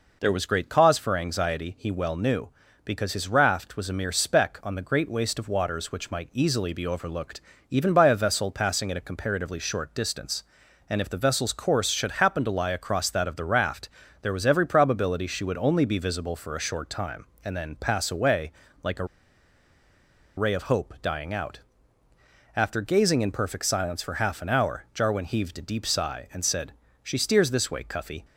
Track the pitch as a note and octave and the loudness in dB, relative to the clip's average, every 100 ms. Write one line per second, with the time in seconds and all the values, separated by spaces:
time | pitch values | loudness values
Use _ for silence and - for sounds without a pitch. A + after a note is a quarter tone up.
0 | _ _ G#2 F#2 - G2 F2 D3+ E3 D3+ | _ _ 2 2 2 0 2 8 8 6
1 | - F#2 F2 F2+ E2+ E2 E2 - A2 F2+ | 0 -2 -2 0 0 0 -6 -6 -4 -2
2 | E2+ E2 A#2+ G#2+ - _ _ _ - G2+ | -2 0 0 0 -4 _ _ _ -8 -4
3 | G2+ G2+ F2+ B2 C3+ F#2 - - F#2+ F#2+ | -4 -4 0 4 4 2 -4 -8 -4 -2
4 | F#2 - - D#3+ F#2+ - G#2 F#2+ F#2+ C#3 | -2 -2 2 2 2 -4 -6 -6 -2 -2
5 | D#3+ A2+ A2+ - G#2 G2 F2 E2+ - F#2 | 0 -2 -2 -4 -2 0 0 -2 -6 -8
6 | - F2 E2+ B2 D#3+ B2 F2+ E2 F2 F2 | -6 -8 -6 0 2 2 -2 -2 -4 -4
7 | E2+ E2 D#2+ - - - _ C3 F#3 F3 | -4 -6 -8 -12 -18 -20 _ 0 4 8
8 | D#3+ A2 G#2+ - G2 - G2+ - G2 F2 | 8 6 2 0 -4 0 0 0 -2 -6
9 | - F2 A2 G2 F2 F2 - F#2+ D2+ - | -6 -6 -2 -2 -4 -6 -4 -6 -4 -4
10 | F#2 - - - - _ - _ _ G#2 | -4 -6 -8 -8 -10 _ -20 _ _ -2
11 | G2 F#2 C3+ C3 A#2+ - - C3+ G2+ - | -2 0 0 2 -2 -2 0 2 2 -2
12 | G#2 - F#3+ E3+ A2+ F#2 F2+ F2+ - G2 | -4 2 2 2 -2 -2 -2 -4 -2 -2
13 | - G2 F2 E2 E2 A#2+ F2 - - - | 0 -2 -2 -4 0 2 0 -4 -16 -20
14 | - - G#2 F#2+ A2+ D3+ F3 D#3+ C#3+ G#2+ | -20 -8 -4 0 2 4 4 4 4 4
15 | F#2+ F2+ F#2 - F#2 F2+ C3 F3 B2 G2+ | 0 0 -4 -4 -4 0 2 4 2 2
16 | F2+ F2 E2+ E2 - D#2 - F2 D2+ - | 0 -2 -4 -6 -6 -6 -4 -6 -6 -6
17 | F2+ A#1+ - _ G#2 F2+ D#2 - - G2+ | -6 -8 -16 _ -8 -6 -6 -4 -2 0
18 | - F2 C3+ G2 D#2 - - _ F2+ F#2 | -2 0 2 2 -2 -14 -20 _ -6 -4
19 | F#2 _ _ _ _ _ _ _ _ _ | -8 _ _ _ _ _ _ _ _ _
20 | _ _ _ - G#2 F#2+ - A2+ - - | _ _ _ -2 0 0 2 0 0 -8
21 | F2+ D#2 D#2 G#2 D2+ - _ _ _ _ | -6 -4 -6 -6 -8 -12 _ _ _ _
22 | _ _ _ _ _ - A2 A2+ G2+ F#3 | _ _ _ _ _ -2 0 0 2 4
23 | G3+ D3 G2+ - G2 G2 - G2+ F2+ F2 | 4 4 2 0 -4 -2 -2 0 -2 -4
24 | - E2+ G#2+ - F2 C3 G2 A#1 - - | -8 -2 -2 -2 -2 0 0 -2 -12 -2
25 | A2 G2+ E2+ A2+ F2 E2+ D2+ A2 - - | 0 0 -2 -2 -2 -6 -6 -6 -2 -2
26 | D#2 B1+ - F2+ - F2 D2+ - _ _ | -2 -6 -10 -4 -2 -2 -6 -14 _ _
27 | - C3 - G#3+ D3 B2 - B1 - E2+ | -6 -4 4 4 4 2 0 -4 -6 -8
28 | - D#2 - | -6 -12 -12